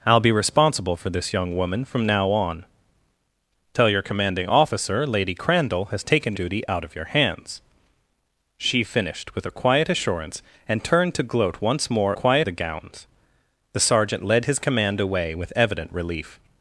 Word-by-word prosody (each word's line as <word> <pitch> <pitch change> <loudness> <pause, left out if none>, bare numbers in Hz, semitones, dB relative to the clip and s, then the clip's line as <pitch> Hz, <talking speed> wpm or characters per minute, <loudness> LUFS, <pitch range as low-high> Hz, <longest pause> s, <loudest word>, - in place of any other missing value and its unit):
I'll 115 +1 +7
be 115 0 +5
responsible 105 - +2
for 95 - -6
this 90 0 -4
young 90 -1 -2
woman 95 +8 -2
from 125 -4 -2
now 100 -2 +2
on. 90 -4 -2 1.1
Tell 120 -3 +5
your 100 -1 +2
commanding 95 -2 -2
officer 150 0 +2
Lady 100 -8 -1
Crandall 130 - 0
has 105 -1 -6
taken 145 -7 +2
duty 100 +4 -4
out 90 -4 -3
of - - -15
your - - -7
hands." - - 0 1.0
She 120 -2 +2
finished 95 - -4
with - - -6
a - - -6
quiet 135 +5 +2
assurance 85 - -3 0.3
and 110 0 -1
turned 175 0 +2
to - - -1
gloat 120 -3 -2
once 115 +8 0
more 100 -4 0
quiet 130 +8 +3
the 160 - -2
gowns. 80 -2 -8 0.7
The - - -3
sergeant 105 -3 +3
led 115 +4 +2
his 140 -1 +1
command 105 -8 0
away 90 -5 -2
with 90 0 -9
evident 115 -9 +1
relief. 85 -2 -7
105 Hz, 170 wpm, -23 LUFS, 90-125 Hz, 1.1 s, I'll